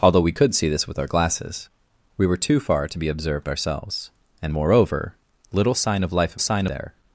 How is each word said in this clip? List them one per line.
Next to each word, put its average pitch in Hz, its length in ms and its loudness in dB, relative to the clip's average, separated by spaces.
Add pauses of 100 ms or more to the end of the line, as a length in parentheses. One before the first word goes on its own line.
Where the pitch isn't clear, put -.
Although 92 200 6
we 85 100 2
could 131 240 2
see - 120 0
this 73 200 -2
with - 100 -8
our 69 100 -4
glasses, - 600 -2 (480)
we 98 80 2
were 90 120 2
too 147 220 2
far 78 280 0
to - 100 -10
be 78 100 -2
observed 76 400 -2
ourselves, - 640 -6 (300)
and 78 120 -4
moreover 78 640 2 (360)
little 104 220 2
sign 101 280 0
of 90 100 -2
life 87 260 0
sign 101 280 -2
there. - 280 -6 (200)